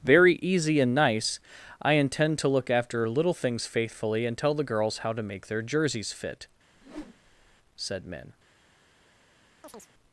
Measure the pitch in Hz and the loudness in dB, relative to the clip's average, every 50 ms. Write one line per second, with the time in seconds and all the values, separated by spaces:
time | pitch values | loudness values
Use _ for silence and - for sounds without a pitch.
0 | - 123 139 170 180 185 160 - - 180 190 180 156 156 156 147 131 123 120 143 | 6 8 8 8 8 8 6 4 0 0 0 0 2 2 2 4 4 4 4 4
1 | 151 131 110 110 110 - - - _ - - - - - - _ - 143 151 151 | 4 2 2 0 -2 -4 -8 -8 _ -20 -20 -20 -20 -20 -20 _ 0 2 2 4
2 | 143 131 - - 156 156 160 - - 143 135 135 127 - 123 120 120 - - 117 | 2 0 0 0 0 0 0 0 0 2 2 0 2 2 0 0 0 0 -4 -2
3 | 113 113 117 143 165 180 165 - - 127 120 110 - - - 117 113 110 - - | -2 0 0 0 0 0 -2 -2 -2 -4 -2 -4 -8 -4 -2 -2 -2 -2 -6 -6
4 | - 107 110 110 120 117 117 - - 143 147 147 147 127 117 107 107 110 104 - | -4 -2 -2 0 -2 -2 -4 -2 -2 -2 0 -2 -2 -2 0 0 0 0 -2 -4
5 | - 113 113 117 107 101 98 92 - - 110 110 113 117 139 151 160 135 120 113 | -6 -6 -4 -4 -6 -8 -8 -12 -8 -6 -6 -6 -4 -2 -2 0 0 0 -2 -4
6 | 98 - - - - 85 - _ - _ _ _ _ _ _ _ - 269 294 302 | -8 -8 -10 -8 -10 -10 -10 _ -18 _ _ _ _ _ _ _ -20 -16 -16 -16
7 | - - - _ _ _ _ _ _ _ _ _ _ _ _ - - - 98 95 | -16 -16 -20 _ _ _ _ _ _ _ _ _ _ _ _ -14 -10 -8 -8 -8
8 | - 90 87 65 - - - _ _ _ _ _ _ _ _ _ _ _ _ _ | -8 -10 -12 -12 -14 -18 -20 _ _ _ _ _ _ _ _ _ _ _ _ _
9 | _ _ _ _ _ _ _ _ _ _ _ _ - 294 - 214 - _ _ _ | _ _ _ _ _ _ _ _ _ _ _ _ -20 -20 -20 -20 -20 _ _ _
10 | _ _ | _ _